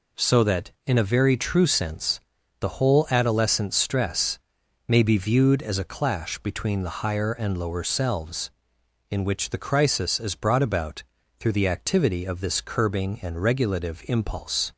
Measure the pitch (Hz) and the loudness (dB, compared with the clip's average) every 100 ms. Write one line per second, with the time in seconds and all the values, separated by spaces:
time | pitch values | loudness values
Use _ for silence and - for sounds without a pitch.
0 | _ - - 123 107 90 - _ - 123 | _ -6 2 4 4 2 -4 _ 0 2
1 | 101 123 135 127 - 175 180 - 82 80 | 4 4 4 2 0 2 2 2 -2 -4
2 | - - _ _ _ _ 98 - 135 139 | -6 -6 _ _ _ _ -6 0 4 4
3 | 151 123 120 110 110 - 101 - - 135 | 4 2 2 2 2 0 -2 -2 0 0
4 | 101 - - - _ _ _ _ - 117 | -2 -2 -4 -6 _ _ _ _ 2 4
5 | 110 107 95 123 135 135 110 95 92 - | 4 2 2 4 4 2 0 -4 -4 -4
6 | 139 92 80 - 104 - 110 101 92 - | -2 -2 -6 -6 -6 -4 -2 0 -2 -4
7 | 107 104 107 117 107 90 85 87 85 - | -2 -2 -2 -2 -2 -2 -2 -4 -4 -2
8 | 131 92 80 80 - _ _ _ _ _ | -2 -2 -6 -10 -10 _ _ _ _ _
9 | _ 101 98 98 - - - 139 151 - | _ -2 -2 -2 -4 -6 -2 2 2 0
10 | 90 - 113 - 107 123 131 92 80 - | -2 -4 -4 -2 0 2 2 0 -4 -10
11 | - _ _ _ 117 104 95 87 - 190 | -18 _ _ _ 0 2 0 0 0 2
12 | 131 90 92 90 95 - - - 110 98 | 2 0 -4 -4 -4 -4 -4 0 0 0
13 | 95 107 90 82 104 127 113 92 85 82 | -2 -4 -6 -2 0 2 0 0 -4 -6
14 | - 120 104 87 - - - | -2 0 0 -6 -6 -6 -4